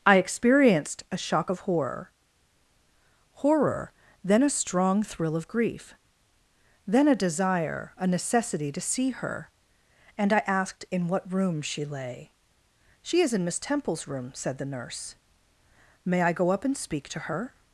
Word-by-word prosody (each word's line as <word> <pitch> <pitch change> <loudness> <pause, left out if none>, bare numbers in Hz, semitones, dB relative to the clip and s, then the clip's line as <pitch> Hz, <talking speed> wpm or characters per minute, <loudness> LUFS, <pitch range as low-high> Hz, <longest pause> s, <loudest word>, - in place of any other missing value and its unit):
I 200 0 +10
experienced 240 - +5
a 185 - -3
shock 175 0 -1
of 185 -2 -3
horror 180 -5 -3 1.2
horror, 305 0 +2 0.3
then 205 +5 +5
a 290 - +5
strong 190 -4 +2
thrill 165 -6 -4
of 165 -1 -4
grief, 235 0 -3 0.9
then 255 +9 +5
a 280 - +7
desire, 185 -3 -1
a 185 - -2
necessity 185 -3 0
to 180 - -7
see 255 +8 +1
her; 245 - -7 0.7
and 205 -1 +1
I 215 -1 +5
asked 190 -1 -1
in 180 -2 -2
what 190 0 -3
room 185 -5 0
she 150 +2 -4
lay. 140 0 -10 0.7
"She 345 - +1
is 320 -9 +3
in 200 -5 +1
Miss 175 -1 -2
Temple's 280 - -3
room," 130 -3 -8
said 130 - -5
the 140 - -7
nurse. 125 - -9 0.9
"May 180 -1 +2
I 170 0 +4
go 175 +1 +1
up 195 +1 0
and 275 0 0
speak 150 - -6
to 175 - -7
her?" 245 +6 -6
185 Hz, 155 wpm, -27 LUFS, 160-220 Hz, 1.2 s, I